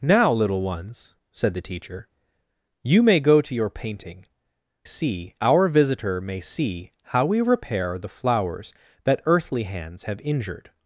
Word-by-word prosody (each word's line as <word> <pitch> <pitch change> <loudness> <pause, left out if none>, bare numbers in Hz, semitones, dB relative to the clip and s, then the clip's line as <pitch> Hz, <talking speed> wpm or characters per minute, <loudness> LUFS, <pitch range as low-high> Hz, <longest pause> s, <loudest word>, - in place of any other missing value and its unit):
"Now, 195 - +5
little 100 -4 0
ones," 95 +5 -8 0.2
said - - -1
the 90 - -6
teacher, 90 0 -11 0.7
"you 185 - +5
may 215 -7 +7
go 150 +1 +7
to 145 -3 -4
your 110 -3 -1
painting, 100 -6 -11 0.6
see 90 0 -5
our 170 +10 +5
visitor 135 - +1
may 95 0 -7
see 90 - -5
how 125 0 +1
we 220 +3 +1
repair 100 - -1
the - - -10
flowers 115 -9 -2 0.3
that 135 0 +2
earthly 160 -8 +1
hands 90 -2 -10
have 105 -1 -7
injured." 130 - -5
110 Hz, 150 wpm, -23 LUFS, 95-150 Hz, 0.7 s, may